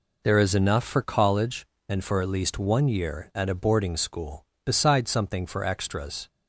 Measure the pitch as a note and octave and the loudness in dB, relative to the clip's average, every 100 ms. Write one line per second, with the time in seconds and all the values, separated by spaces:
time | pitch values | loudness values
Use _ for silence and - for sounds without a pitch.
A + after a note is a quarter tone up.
0 | _ _ A2 G#2 G2+ G2+ G2 A2 - C#3 | _ _ 4 4 6 4 4 2 2 -2
1 | - - G2+ G2+ A#2 - - _ - G2 | 0 2 4 2 -2 -6 -16 _ -6 -4
2 | - G2 F#2 F#2+ F#2 - G2 A2+ D3 G2+ | 0 -2 0 -2 -2 -2 0 2 2 0
3 | E2 D2+ - G2+ F#2+ F2+ A2 A2 F#2+ E2+ | -4 -6 -10 -4 -4 0 2 2 2 -4
4 | - F2 D2+ D2+ _ _ - - D3+ C#3 | -6 -6 -10 -12 _ _ -4 2 2 2
5 | A2+ A#2 G2+ F#2 F2+ G2+ G2 F#2 - D#2+ | 0 -2 -2 -4 -6 -4 -4 -4 -6 -8
6 | D2 - - _ | -8 -12 -14 _